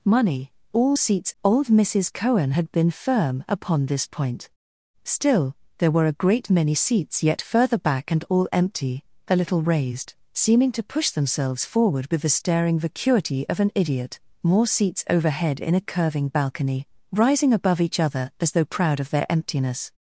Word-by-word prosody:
"Money, 195 - +2 0.2
all 260 +5 +3
seats." 205 -10 +1
Old 235 +6 +2
Missus 205 -3 +3
Cohen 200 - 0
had 165 +3 -1
been 170 0 +3
firm 155 - -1
upon 170 -8 -1
this 140 -1 -2
point. 130 -6 -6 0.5
Still, 195 - +1 0.2
there 165 -3 +2
were 160 -1 +3
a - - +1
great 195 +9 0
many 160 -5 +3
seats 200 +1 +1
yet 155 0 +2
further 235 0 +2
back 145 -3 -2
and 160 -1 0
all 185 0 +2
empty: 150 -7 -2 0.2
a 185 - +3
little 180 -1 0
raised, 140 -7 -2 0.2
seeming 245 +4 +4
to 230 - -4
push 310 +8 -1
themselves 135 -3 -1
forward 185 - 0
with 165 -3 -1
the 155 - 0
staring 170 +2 +2
vacuity 165 - -1
of - - -3
an 205 0 +3
idiot: 140 -10 -2 0.2
more 190 +7 +3
seats 205 -5 0
overhead 160 -3 0
in 170 +2 0
a 190 - -2
curving 155 -5 -1
balcony, 135 -1 -3 0.2
rising 260 +6 +4
above 185 -4 +1
each 170 0 0
other 135 -5 -2
as 170 -3 +2
though 165 -4 0
proud 155 -6 +1
of 140 0 -5
their 145 - -1
emptiness. 140 -6 -2
170 Hz, 170 wpm, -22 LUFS, 145-205 Hz, 0.5 s, seeming